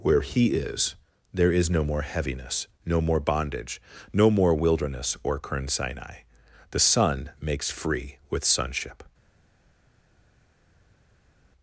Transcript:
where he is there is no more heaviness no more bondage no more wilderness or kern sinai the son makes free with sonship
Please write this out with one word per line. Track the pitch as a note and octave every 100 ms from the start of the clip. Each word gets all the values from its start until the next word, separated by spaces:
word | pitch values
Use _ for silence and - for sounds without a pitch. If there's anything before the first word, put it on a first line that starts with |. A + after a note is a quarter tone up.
where | G#2+ D2
he | C#2 B2 A#2
is | C2+ - A1+ - - _ _ _
there | F2+ F2+
is | F2 E2
no | E2
more | D2+ D2
heaviness | D2 E2+ C#2 B1+ B1+ - - _ -
no | E2
more | E2 D#2+
bondage | D2+ D2+ D2 B1 - - - - -
no | G2 A2
more | G#2 F2+
wilderness | D#2 E2 E2 D2 B1+ - -
or | C#2 C#2+
kern | - C#2 C2
sinai | - C2 B1 - - _ _ _ - -
the | -
son | - - G2 C2+ C2+ -
makes | D#2 D2 -
free | - D#2 C2+ B1+ - _
with | D2+
sonship | - - B1+ B1+ - - - _ _ _ _ _ _ _ _ _ _ _ _ _ _ _ _ _ _ _ _ _ _ _ _ _